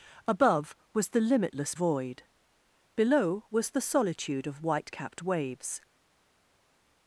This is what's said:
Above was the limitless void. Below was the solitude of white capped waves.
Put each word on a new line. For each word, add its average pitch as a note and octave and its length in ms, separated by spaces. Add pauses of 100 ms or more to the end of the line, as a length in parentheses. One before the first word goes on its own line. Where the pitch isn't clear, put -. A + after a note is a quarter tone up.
(260)
Above F#3+ 480 (180)
was - 160
the A#3 120
limitless G#3+ 540
void. C#3 520 (720)
Below A3 540
was A3 200
the C4 120
solitude D#3+ 640
of C#3+ 160
white D#3+ 300
capped - 320
waves. D#3 580 (1300)